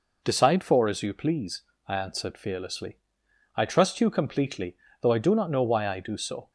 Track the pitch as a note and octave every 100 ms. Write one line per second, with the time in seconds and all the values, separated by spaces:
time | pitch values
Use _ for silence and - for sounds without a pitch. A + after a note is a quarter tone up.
0 | _ _ - - B2+ F#3 - C3+ A2 G2
1 | G#2 - D3 E3 F#2 - _ _ - G2
2 | F#2+ - F#2+ - G#2 F#2 F#2 - G2 -
3 | _ _ _ _ _ - A2 - F#3 -
4 | A3+ - D3+ - C#3 - F2+ _ _ _
5 | A#2+ A#2 C3+ A3 F3 C3+ A#2 A2+ G#2 F#2+
6 | F#2+ G2+ - - -